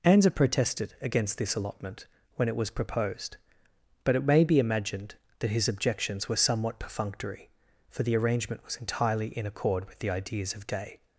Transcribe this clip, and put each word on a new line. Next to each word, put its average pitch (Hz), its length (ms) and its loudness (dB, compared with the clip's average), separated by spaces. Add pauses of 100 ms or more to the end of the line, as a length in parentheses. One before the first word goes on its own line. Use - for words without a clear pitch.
Anza 190 300 8
protested - 680 0
against 117 360 0
this 104 180 -4
allotment 98 520 -8 (280)
when 123 120 0
it 113 80 -2
was 113 160 -2
proposed, - 680 -4 (680)
but 127 120 4
it 131 80 0
may 143 200 8
be 160 140 6
imagined 107 580 0 (240)
that 110 120 0
his 110 160 2
objections 104 600 -2
were 117 80 -2
somewhat 113 440 0
perfunctory, - 720 -8 (400)
for - 140 -8
the 117 120 0
arrangement 117 480 -2
was - 140 -10
entirely 110 500 -2 (100)
in 113 80 -4
accord 98 400 -2
with - 140 -20
the 110 100 -2
ideas 95 440 -4
of 101 140 -12
day. - 340 -8 (200)